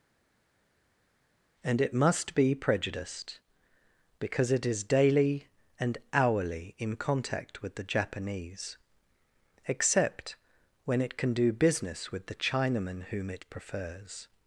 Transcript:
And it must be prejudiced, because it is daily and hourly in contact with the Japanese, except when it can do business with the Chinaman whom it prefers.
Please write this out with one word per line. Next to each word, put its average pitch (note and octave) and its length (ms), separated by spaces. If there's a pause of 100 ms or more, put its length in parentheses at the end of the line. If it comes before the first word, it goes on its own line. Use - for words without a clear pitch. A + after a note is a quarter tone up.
(1600)
And B2 180
it C3 120
must D3 400
be C3+ 200
prejudiced, - 840 (800)
because A#2+ 320
it B2 140
is G#2+ 180
daily C#3 640 (320)
and A#2+ 180 (160)
hourly G2 640
in G#2+ 180
contact - 680
with G2 140
the G2 80
Japanese, G2 960 (880)
except - 720 (500)
when B2+ 160
it B2+ 160
can B2+ 160
do A#2+ 180
business A2+ 600
with F#2 160
the - 80
Chinaman G#2 680
whom F#2+ 240
it F#2 200
prefers. F#2+ 800 (180)